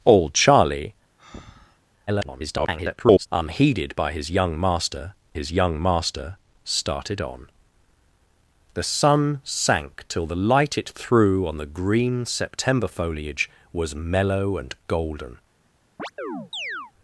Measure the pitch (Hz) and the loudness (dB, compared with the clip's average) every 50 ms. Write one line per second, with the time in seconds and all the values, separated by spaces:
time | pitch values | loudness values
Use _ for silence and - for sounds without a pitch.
0 | _ 135 113 95 82 71 - - - 151 143 123 87 71 71 71 78 104 - _ | _ 8 8 8 6 2 0 4 6 8 8 8 6 4 0 -4 -6 -10 -14 _
1 | _ _ _ _ - - - 69 - - - - - _ _ _ _ _ _ _ | _ _ _ _ -20 -20 -20 -20 -20 -20 -20 -20 -20 _ _ _ _ _ _ _
2 | _ - 104 101 - 69 65 65 78 73 - - 78 - 87 78 85 85 - - | _ -2 -2 -2 -2 -4 -8 -10 -10 -6 -2 -2 -2 -2 -2 -4 -4 -6 -6 2
3 | - 120 101 92 - _ - 85 80 80 - - 139 151 123 - 73 71 - - | 6 6 6 6 4 _ -2 -2 -2 -2 0 2 2 2 2 0 -4 -4 -4 -4
4 | 82 73 80 80 73 80 90 95 92 87 80 78 92 92 87 82 - - - 71 | -4 -2 -4 -6 -6 -2 0 0 0 0 0 0 0 0 0 0 -2 -4 -6 -8
5 | 71 95 - _ _ _ _ - 71 71 82 95 92 90 80 76 82 92 87 87 | -10 -12 -16 _ _ _ _ -8 -8 -2 0 2 2 2 0 0 0 2 2 2
6 | 87 - - 69 67 76 95 _ _ _ _ _ _ - - - - - 76 71 | 0 -2 -6 -8 -12 -12 -14 _ _ _ _ _ _ -6 -6 -4 -4 -4 -6 -6
7 | - - 104 101 82 64 64 62 64 _ _ _ _ _ _ _ _ _ _ _ | -6 -6 -6 -6 -6 -8 -8 -14 -20 _ _ _ _ _ _ _ _ _ _ _
8 | _ _ _ _ _ _ _ _ _ _ _ _ _ _ _ 90 85 - - - | _ _ _ _ _ _ _ _ _ _ _ _ _ _ _ -6 -4 -4 -2 2
9 | - 147 147 147 143 147 147 135 _ - - - - - 113 82 73 71 - - | 4 4 4 4 2 0 -2 -4 _ -10 -6 -2 0 0 0 0 -2 -8 -16 -20
10 | - _ - 92 82 78 85 87 98 110 131 139 151 143 - - - - - - | -12 _ -4 -4 -4 -2 -2 0 2 2 4 2 2 0 -2 -6 -6 -6 -14 -14
11 | - - 123 117 107 98 95 95 92 80 76 76 76 71 73 85 90 98 107 117 | -2 4 6 6 6 6 4 2 0 -2 -4 -6 -8 -8 -6 -4 -2 0 0 2
12 | 120 123 123 123 120 - - - - - - - - 131 131 127 107 - - - | 0 0 -2 -4 -4 -6 -4 -6 -6 -6 -6 -4 0 0 2 2 0 -2 -4 -4
13 | 87 85 80 76 76 76 71 - - - _ _ _ _ - 85 82 76 71 73 | -4 -4 -4 -6 -6 -8 -4 -6 -6 -6 _ _ _ _ -4 -4 -4 -4 -6 -8
14 | 80 85 90 95 98 98 98 98 98 101 95 80 67 65 - _ _ - - 85 | -4 0 2 2 2 2 0 0 -2 -2 -4 -4 -6 -10 -14 _ _ -4 -2 -2
15 | 82 78 78 76 76 62 60 - _ _ _ _ _ _ _ _ _ _ _ - | -2 -4 -6 -8 -12 -14 -16 -20 _ _ _ _ _ _ _ _ _ _ _ -16
16 | - - _ - - - - - - - - 784 - - 1077 1077 - 932 _ _ | -16 -14 _ -12 -10 -8 -8 -10 -10 -10 -10 -10 -10 -8 -10 -12 -14 -16 _ _